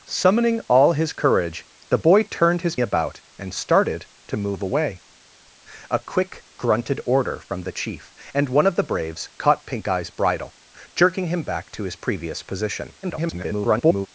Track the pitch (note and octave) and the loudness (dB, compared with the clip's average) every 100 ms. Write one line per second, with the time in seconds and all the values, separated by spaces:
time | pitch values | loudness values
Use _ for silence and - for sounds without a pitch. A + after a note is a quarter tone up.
0 | - - F3+ G#3+ A#3 A#3 - B2+ D3 D3+ | -8 2 2 4 0 -2 2 6 6 4
1 | D#3 - C#3 G#2 E2+ E2+ - _ - A#2+ | -2 0 2 2 0 -6 -16 _ -2 2
2 | D#3+ G3+ - - E3+ F3 E3+ - A2+ F2 | 6 4 4 0 2 2 -2 -2 0 0
3 | D2+ - _ - F#2+ - - F3 D3+ E2+ | -2 -6 _ -12 -10 -10 2 2 2 -4
4 | - _ - A2+ G2+ F#2+ F#2+ C3+ D3 F#2 | -10 _ -8 -4 -2 -2 -2 -2 -2 -6
5 | _ _ _ _ _ _ - - - A#2+ | _ _ _ _ _ _ -20 -20 -4 -4
6 | - - F#3 - - - A#2+ A2+ A#2+ C#3 | -2 -2 -2 -8 -20 -4 0 2 0 -4
7 | - C3+ G2 C#2 - F#2 F2+ - - E2+ | 0 0 0 -6 -6 -6 -6 -6 -8 -8
8 | - - - C#3 C#3+ C3 F#3 F3+ D3+ F#2+ | -14 -20 -4 -2 2 4 4 2 -2 -2
9 | D#2+ D#2+ - _ D3 D3+ - A#2 G#2 F#2 | -4 -8 -14 _ 0 0 -2 -6 -2 -2
10 | F2 - F#2+ F2 C#2 _ _ - - - | -4 0 0 0 -8 _ _ -20 -14 2
11 | F3+ F3+ F3 F3 - E2+ - - F#2+ - | 2 2 -4 -4 -4 -6 -8 -8 -8 -4
12 | - G2 E2 D#2 - F#2 G#2+ - - - | -4 -4 -6 -8 -8 -4 -4 -6 -10 -10
13 | F#3+ C#3+ E3 F2 F2 G#2 G#2+ A2 D#3 G2 | -8 -6 -6 -6 -4 -2 2 4 4 2
14 | G2 | -2